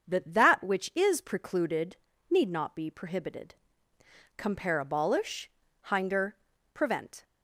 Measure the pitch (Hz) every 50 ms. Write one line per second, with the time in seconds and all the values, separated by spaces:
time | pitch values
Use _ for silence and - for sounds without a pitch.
0 | _ - 175 185 - 160 165 208 262 320 - - - 185 196 190 - - _ 330
1 | 381 415 359 - _ - - 180 - - - 180 170 160 165 156 165 185 - _
2 | _ _ _ _ _ _ 339 381 277 185 170 160 147 - _ 165 160 156 _ -
3 | - 151 170 185 147 156 - - - - - _ _ _ _ _ _ _ _ _
4 | _ _ - - - _ _ - - 208 202 - - 185 165 151 139 139 147 151
5 | 151 180 247 370 440 - - - - - _ _ _ _ _ _ _ - 208 190
6 | 190 190 190 196 190 202 - _ _ _ _ _ _ _ _ - 311 254 196 151
7 | - - - - _ _ _ _